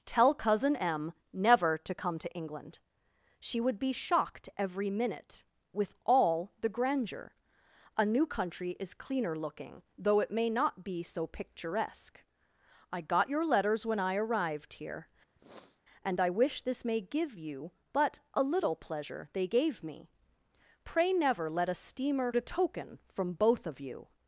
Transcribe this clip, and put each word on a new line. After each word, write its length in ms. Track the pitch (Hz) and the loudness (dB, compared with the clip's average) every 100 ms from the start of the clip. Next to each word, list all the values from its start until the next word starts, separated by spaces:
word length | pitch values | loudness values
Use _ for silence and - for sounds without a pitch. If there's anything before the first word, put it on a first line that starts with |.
Tell 280 | - - 254 | -2 6 6
Cousin 420 | 294 226 214 277 | 6 2 4 4
M 380 | 294 175 156 156 - _ | 2 0 -2 -4 -8 _
never 460 | 185 202 240 170 156 | 0 6 6 6 0
to 180 | - | -4
come 240 | 175 180 165 | -4 -4 -4
to 140 | - | -6
England, 460 | 175 156 147 - - _ _ _ _ _ _ | -8 -8 -8 -10 -18 _ _ _ _ _ _
she 200 | - 233 | -2 0
would 200 | 240 202 | 0 0
be 140 | 262 | -2
shocked 560 | 254 - 339 185 - - - | -2 2 2 2 -8 -14 -4
every 320 | 196 180 202 | -4 -2 -2
minute, 540 | 196 233 151 - - _ _ _ | 0 -2 -4 -10 -14 _ _ _
with 220 | - 202 _ | -4 -4 _
all 460 | - 262 185 165 185 _ | 4 6 6 2 -4 _
the 100 | 220 | -4
grandeur. 640 | 214 254 285 220 123 - _ _ _ _ _ - - | 0 0 0 -2 -8 -14 _ _ _ _ _ -8 0
A 80 | |
new 200 | 208 233 | 2 2
country 500 | 311 - 180 - 180 - | 2 0 -4 -4 -6 -4
is 140 | 190 | -6
cleaner 440 | - - 269 202 160 | -6 -4 -2 0 -2
looking, 440 | 156 - 135 - _ - | -6 -8 -14 -14 _ -2
though 220 | 190 208 | 2 4
it 100 | - | 2
may 200 | 214 233 | 0 0
not 340 | 226 277 - | 0 0 -2
be 180 | 185 175 | -8 -6
so 240 | 170 - | -4 -4
picturesque. 1000 | 160 - - - 165 202 - - - - _ _ _ _ _ - _ | -4 -6 -12 -10 -4 -2 -4 -4 -8 -10 _ _ _ _ _ -20 _
I 100 | 180 | -10
got 280 | 156 175 - | 2 2 2
your 160 | 294 | 0
letters 400 | 330 226 202 220 | 2 4 4 0
when 140 | 226 214 | 0 0
I 160 | 185 | 0
arrived 580 | 196 220 226 170 151 - | 0 0 0 0 -4 -8
here, 340 | - 156 156 - _ _ _ - - - _ _ - | -12 -8 -10 -12 _ _ _ -20 -20 -20 _ _ -8
and 160 | 196 185 | -4 0
I 100 | 180 | 0
wish 320 | 185 277 - | 4 2 2
this 220 | 254 254 | -4 -4
may 160 | 233 226 | -2 -4
give 380 | 185 302 320 202 | -2 -4 -4 -6
you 340 | 156 139 156 _ _ | -10 -10 -12 _ _
but 260 | 269 294 - _ | 0 0 -2 _
a 80 | - | -2
little 340 | 269 359 330 160 | 0 2 0 -2
pleasure 540 | - 151 147 143 160 | -4 -6 -6 -10 -8
they 140 | 190 185 | -4 0
gave 360 | 233 320 226 | 2 0 -4
me. 260 | 156 147 - _ _ _ _ _ _ _ | -10 -12 -18 _ _ _ _ _ _ _
Pray 260 | - 330 359 | -4 0 2
never 380 | 370 285 185 160 | 4 2 0 -2
let 200 | 160 175 | 0 0
a 60 | |
steamer 560 | 175 - - 269 277 247 240 | 0 -2 -2 -2 0 0 -2
a 60 | |
token 580 | - - 359 - 135 - _ | -2 0 0 -2 -10 -14 _
from 220 | - 180 | -4 -4
both 340 | 170 220 233 165 | 4 4 4 -2
of 140 | 135 | -8
you 280 | 135 120 - _ | -10 -10 -16 _